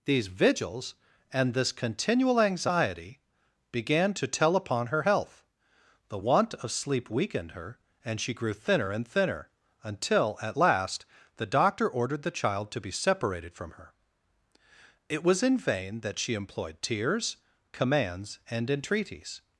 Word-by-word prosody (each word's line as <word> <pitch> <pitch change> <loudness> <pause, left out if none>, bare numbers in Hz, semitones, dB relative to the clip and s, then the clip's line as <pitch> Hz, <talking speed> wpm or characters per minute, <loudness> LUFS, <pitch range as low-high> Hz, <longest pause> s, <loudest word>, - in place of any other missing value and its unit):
These 130 -7 +2
vigils 95 0 +1 0.4
and 130 -2 +1
this 130 0 +2
continual 225 - +2
anxiety 170 - +1 0.5
began 155 - +2
to - - -2
tell 160 +2 +3
upon 125 -11 0
her 155 +5 0
health. 205 +1 +1 0.6
The - - -8
want 220 +1 +3
of 120 -3 -7
sleep 130 -4 -2
weakened 120 - -2
her - - -13 0.3
and 110 -1 -4
she 125 +4 -2
grew 110 -3 -3
thinner 100 -2 +1
and 110 +4 -4
thinner, 190 +10 -1 0.3
until, 105 0 +1
at 110 -1 -6
last, 95 0 +3 0.3
the - - -3
doctor - - +4
ordered 130 +5 -2
the 175 - -4
child 105 +1 -2
to - - -6
be 100 -2 -10
separated 90 - -1
from - - -12
her. - - -22 1.2
It 155 +2 -3
was 185 +1 +5
in 260 0 +4
vain 100 - -3
that 105 -2 -5
she 120 - 0
employed 90 -6 -7
tears, 200 - -1 0.3
commands 105 - -1
and 115 +2 -3
entreaties. 195 +9 -3
125 Hz, 145 wpm, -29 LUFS, 105-175 Hz, 1.2 s, was